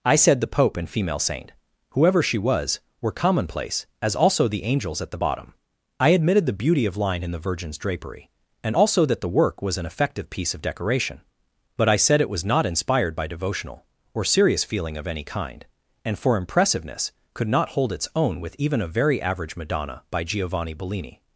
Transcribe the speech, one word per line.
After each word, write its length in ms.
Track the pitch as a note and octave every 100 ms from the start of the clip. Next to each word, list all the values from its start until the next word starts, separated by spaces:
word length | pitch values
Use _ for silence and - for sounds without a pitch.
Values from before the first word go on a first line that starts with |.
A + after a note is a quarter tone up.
I 120 | B2
said 260 | D3+ - C3
the 60 | A#2
Pope 300 | - B2+ -
and 120 | E2+
female 300 | A2 F2+ D2+
saint, 320 | - C2+ - - _ _ _
whoever 340 | C3+ E3 F#3+
she 160 | - A2
was, 400 | G#2+ G2+ C#2+ - _ _
were 100 | A2+
commonplace, 760 | - F3 F3+ E2 - A#1+ - - _
as 140 | A2
also 320 | - E3+ - A#2+
the 160 | -
angels 360 | A2+ C3+ F#2+ D2+
at 120 | -
the 60 |
bottom. 400 | E2 E2 C2 - _ _ _ _ _
I 100 | C3+
admitted 360 | F3+ D#3 G3+
the 180 | D#3 F#2+
beauty 220 | B2+ E3
of 100 | G#2+
line 260 | F#2+ G2+ F2+
in 120 | F2
the 60 | E2+
Virgin's 380 | F#2 F2 E2+ D2+
drapery 520 | G2+ F2+ C#2 A1 - _ _ _
and 140 | A2
also 320 | C3+ G#3+ - D3
that 140 | A#2+
the 80 | F2+
work 320 | G#2+ C3+ -
was 160 | G2 F#2
an 80 |
effective 460 | E2+ - C#3+ - E2
piece 240 | - E2+
of 80 | D#2+
decoration, 580 | E2 - F2+ B2+ - - _ _ _ _ _ -
but 120 | A2
I 80 | G#2+
said 240 | - D3
it 80 | C3+
was 160 | G2
not 200 | F#2+ C#3
inspired 500 | A#2 E2+ - C3 F2
by 120 | D#2+ D#2+
devotional 580 | E2 F#2 G2 C#2 B1 _ _ _
or 100 | A2+
serious 400 | F#2+ - G3 F#2
feeling 360 | - G#2 E2 D2+
of 80 | E2
any 160 | D#2+
kind 420 | D2 G#2+ C#2+ A#1+ - _ _ _
and 140 | A#2 G#2
for 180 | C3+ A2
impressiveness 720 | F2+ E3+ G3 F#2 D#2 - - _ _
could 160 | - A2
not 200 | C3 C3+
hold 220 | - B2+
its 160 | E2+ -
own 240 | D#3+ C#3 D#2
with 160 | E2+ -
even 240 | D3 C#3
a 40 | E2+
very 320 | F2+ D3+ C3
average 380 | F2+ F2+ D#2+ -
Madonna 460 | D#2+ E2 C#2+ B1+ _
by 120 | F2
Giovanni 520 | E2 G#2 F2+ F2 E2
Bellini. 480 | D#2+ F#2 G2+ C2+ - _